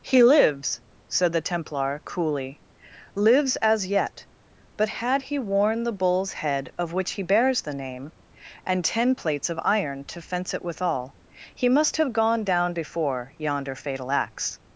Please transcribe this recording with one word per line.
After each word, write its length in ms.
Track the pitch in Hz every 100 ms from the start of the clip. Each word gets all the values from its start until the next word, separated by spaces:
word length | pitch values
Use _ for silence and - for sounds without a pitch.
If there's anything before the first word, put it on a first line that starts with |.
"He 200 | - 254
lives," 580 | 240 302 170 139 - - - - _
said 240 | - 175
the 140 | 165
Templar, 560 | - 175 160 143 135 147
coolly, 560 | - - 160 147 131 139 _ _ - - -
"lives 420 | - 208 262 269 -
as 280 | 220 220
yet; 400 | 185 196 139 - - _ _ - - -
but 100 | 208
had 360 | - 240 269
he 160 | 269 285
worn 440 | 208 196 208 226
the 160 | 233 196
bull's 320 | 185 180 190
head 400 | - 156 139 139 -
of 160 | 165
which 180 | 175 185
he 120 | -
bears 400 | 175 208 262 254
the 120 | -
name, 380 | 143 135 127 143 _ - - - -
and 200 | - 185
ten 320 | 170 220 247
plates 340 | 262 165 147 -
of 100 | 160
iron 420 | - 214 147 139
to 160 | 139 175
fence 320 | - 180 180
it 80 | -
withal, 560 | 175 160 185 139 127 - - - -
he 120 | - 247
must 300 | 262 311 -
have 160 | 285
gone 300 | 226 220 226
down 320 | 196 175 175
before 580 | 170 156 170 151 127 123 -
yonder 360 | 151 143 139
fatal 360 | 127 143 135 127
axe. 480 | 139 110 - - - -